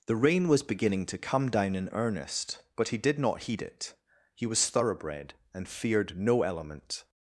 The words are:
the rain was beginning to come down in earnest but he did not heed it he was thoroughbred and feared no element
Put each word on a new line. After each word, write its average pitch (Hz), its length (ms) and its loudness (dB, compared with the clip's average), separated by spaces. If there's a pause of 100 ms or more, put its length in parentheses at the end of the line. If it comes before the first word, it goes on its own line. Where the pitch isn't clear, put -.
the 113 80 2
rain 165 320 4
was 147 160 6
beginning 98 440 0
to 95 100 -8
come 135 320 0
down 98 260 2
in 92 140 -2
earnest - 720 -4 (120)
but 113 140 0
he 120 80 -2
did 143 220 0
not 120 240 0
heed 110 180 -4
it - 320 -10 (400)
he - 120 -6
was 110 240 0
thoroughbred 80 640 -2 (180)
and 92 140 -8
feared 104 500 0
no 113 260 2
element 80 600 -6 (220)